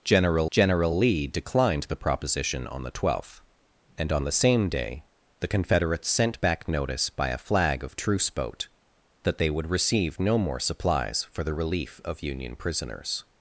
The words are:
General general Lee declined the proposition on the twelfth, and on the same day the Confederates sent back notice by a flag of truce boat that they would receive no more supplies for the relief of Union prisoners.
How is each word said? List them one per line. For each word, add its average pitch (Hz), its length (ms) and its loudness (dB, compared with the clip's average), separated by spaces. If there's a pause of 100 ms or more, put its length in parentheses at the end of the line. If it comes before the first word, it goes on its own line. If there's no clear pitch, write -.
General 85 480 4
general 87 460 4
Lee 87 320 2
declined 92 580 0
the 156 100 -4
proposition 67 720 -2
on 65 160 -8
the 64 80 -8
twelfth, - 500 -4 (560)
and 80 160 -2
on 71 120 0
the 71 60 -2
same 117 380 2
day 64 360 -6 (360)
the - 60 -4
Confederates 85 600 2
sent - 360 0
back 85 280 0
notice 67 420 -2
by 67 180 -4
a 60 100 -4
flag 78 460 0
of - 120 -12
truce - 340 0
boat - 380 -6 (540)
that 87 160 0
they 80 120 2
would 80 200 -2
receive 90 480 0
no 104 200 2
more 73 220 -2
supplies - 680 -2
for 82 140 -6
the 76 100 -2
relief 80 500 -2
of 82 200 -6
Union 65 320 -6
prisoners. - 680 -6 (160)